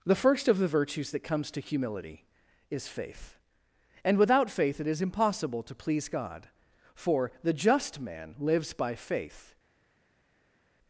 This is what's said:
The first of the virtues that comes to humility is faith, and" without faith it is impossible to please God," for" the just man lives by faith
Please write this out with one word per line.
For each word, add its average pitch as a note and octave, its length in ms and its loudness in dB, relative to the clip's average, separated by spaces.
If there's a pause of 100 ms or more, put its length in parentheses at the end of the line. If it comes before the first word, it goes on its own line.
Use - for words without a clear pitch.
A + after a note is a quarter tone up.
The F#3 100 4
first C4+ 320 4
of G#3+ 100 6
the F#3+ 100 2
virtues D3 440 0
that D3 80 -2
comes D3+ 320 -2
to D3 100 -6
humility G#2 640 -4 (440)
is C#3 180 -6
faith, - 500 -10 (680)
and" G3+ 140 4
without A3+ 320 6
faith C#3+ 300 0
it D3+ 80 -2
is D#3 120 0
impossible F3+ 640 0
to - 140 -12
please - 340 -2
God," F2+ 380 -6 (480)
for" C3+ 360 0 (120)
the E3 100 2
just F#3+ 460 2
man D#2+ 400 -10
lives D#3 340 0
by A#2+ 220 -2
faith - 580 -8 (1400)